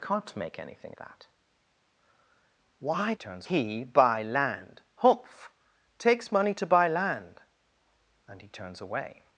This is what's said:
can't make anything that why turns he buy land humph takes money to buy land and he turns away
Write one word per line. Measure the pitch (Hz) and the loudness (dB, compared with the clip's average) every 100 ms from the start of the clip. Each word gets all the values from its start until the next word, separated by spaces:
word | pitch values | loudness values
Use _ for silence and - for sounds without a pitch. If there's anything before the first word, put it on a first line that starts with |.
can't | - 208 208 | -2 -4 -4
make | 104 82 - | -10 -10 -10
anything | 76 - - - | -16 -16 -18 -18
that | - - - _ _ _ _ _ _ _ _ _ _ _ _ _ _ _ | -20 -20 -20 _ _ _ _ _ _ _ _ _ _ _ _ _ _ _
why | 131 165 208 | -4 -2 -2
turns | 226 104 92 | -4 -8 -14
he | - 170 110 110 | -2 0 0 -4
buy | 127 143 127 110 | 2 4 4 2
land | 110 131 135 101 92 - _ - | -2 0 0 -4 -12 -20 _ 4
humph | 247 - - - - _ _ _ _ _ | 4 4 -4 -20 -20 _ _ _ _ _
takes | 233 240 - | 2 2 2
money | 202 202 | 2 2
to | 202 175 | -2 4
buy | 180 175 | 4 4
land | 160 190 123 87 - _ _ _ _ _ _ _ _ - | 2 -2 -4 -10 -20 _ _ _ _ _ _ _ _ -20
and | 98 | -20
he | 98 | -18
turns | - 92 92 | -14 -14 -12
away | 98 117 - - _ | -8 -8 -8 -16 _